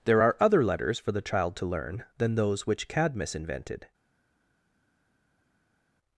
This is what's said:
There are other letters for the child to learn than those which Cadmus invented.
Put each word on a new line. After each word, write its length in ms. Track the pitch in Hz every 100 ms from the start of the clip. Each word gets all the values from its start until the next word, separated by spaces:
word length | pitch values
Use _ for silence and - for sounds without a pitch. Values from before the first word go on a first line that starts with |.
There 180 | - 113
are 160 | 113 -
other 240 | 208 202
letters 340 | 110 87 67 120
for 140 | -
the 80 | 101
child 380 | - 98 90 92
to 80 | 92
learn 400 | 87 64 101 - _
than 180 | 117 113
those 300 | 104 101 -
which 220 | 104 -
Cadmus 480 | 156 165 120 78 -
invented. 520 | 80 67 - - - _ _ _ _ _ _ _ _ _ _ _ _ _ _ _ _ _ _ _ _ _ _